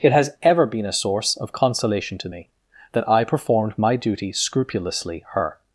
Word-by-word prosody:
It - - +7
has 145 -1 +4
ever 170 -1 +6
been 110 -5 -5
a 95 - -6
source 100 +1 +1
of - - -9
consolation 110 -7 0
to 90 -1 -9
me, 85 -2 -15 0.4
that - - -1
I 110 +1 +5
performed 110 -7 0
my 110 +3 +3
duty 105 -5 -4
scrupulously 95 - -2
her. - - -2
110 Hz, 175 wpm, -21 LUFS, 100-125 Hz, 0.4 s, It